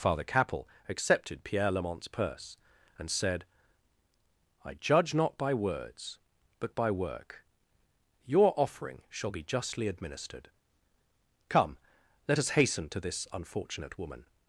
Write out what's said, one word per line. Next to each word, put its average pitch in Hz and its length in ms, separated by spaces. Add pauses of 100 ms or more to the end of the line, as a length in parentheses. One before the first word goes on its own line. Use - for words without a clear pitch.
Father 80 220
Capel 127 440 (220)
accepted - 540
Pierre 101 260
Lamont's 90 380
purse, - 500 (400)
and 82 140
said: 90 340 (1200)
"I 69 80
judge 147 400
not 156 240
by 139 160
words, 85 640 (420)
but - 140
by 117 160
work; 90 560 (800)
your 185 320
offering 69 540
shall - 180
be 90 140
justly 120 440
administered. 80 640 (1000)
Come, 73 280 (500)
let 143 120
us 139 140
hasten 113 360
to 90 140
this - 320
unfortunate 87 680
woman." 67 240 (240)